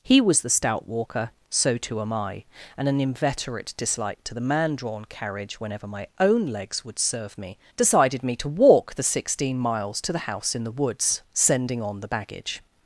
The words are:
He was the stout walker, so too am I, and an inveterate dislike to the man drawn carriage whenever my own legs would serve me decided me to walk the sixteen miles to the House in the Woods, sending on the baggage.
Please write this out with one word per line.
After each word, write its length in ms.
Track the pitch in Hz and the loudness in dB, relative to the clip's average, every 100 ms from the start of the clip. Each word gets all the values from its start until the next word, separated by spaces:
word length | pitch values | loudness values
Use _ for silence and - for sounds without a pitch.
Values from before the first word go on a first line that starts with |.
He 160 | - 269 | 6 6
was 220 | 214 151 | 8 2
the 80 | 120 | 2
stout 380 | - 127 110 - | 0 2 -2 -4
walker, 440 | 113 113 117 110 _ _ | -6 -4 -4 -6 _ _
so 280 | - 143 120 | 0 2 0
too 240 | - 110 | -4 -4
am 100 | 107 | -2
I, 320 | 110 101 98 - - - - | -2 -4 -8 -16 -20 -18 -2
and 100 | 139 | 0
an 100 | 139 | 2
inveterate 720 | 135 123 143 127 - 113 - - | 0 0 -2 -2 -8 -8 -10 -6
dislike 460 | 117 - 104 - | -4 -2 -4 -6
to 100 | - | -10
the 80 | 117 | -6
man 340 | 127 151 160 | -2 0 0
drawn 300 | 135 123 107 | -2 -6 -8
carriage 540 | 107 - 107 101 101 - | -12 -8 -6 -6 -10 -8
whenever 260 | 107 104 | -8 -8
my 220 | 104 101 - _ | -8 -10 -10 _
own 280 | 190 233 175 | 2 4 0
legs 360 | 104 98 - | -4 -6 -8
would 140 | 117 - | -6 -4
serve 400 | - 120 104 - | -2 -4 -10 -10
me 200 | 95 - _ - | -12 -14 _ -2
decided 460 | 240 190 135 131 | 4 6 4 2
me 120 | 127 120 | -4 -4
to 120 | 147 | -6
walk 460 | 160 269 156 - | 6 10 10 6
the 80 | - | -4
sixteen 540 | 135 139 - - 135 127 | -2 -2 -4 -2 -2 0
miles 420 | 120 113 101 - | 0 0 -4 -6
to 100 | - | -4
the 80 | 170 | -4
House 360 | - 101 - | -4 -6 -4
in 80 | 120 | -4
the 80 | 113 | -6
Woods, 500 | 123 135 104 - - _ | -2 -2 0 -2 -2 _
sending 480 | - - 131 123 120 | 0 2 2 0 -2
on 180 | 104 101 | -4 -6
the 80 | 104 | -6
baggage. 560 | 113 101 92 - - _ _ | -6 -6 -12 -10 -12 _ _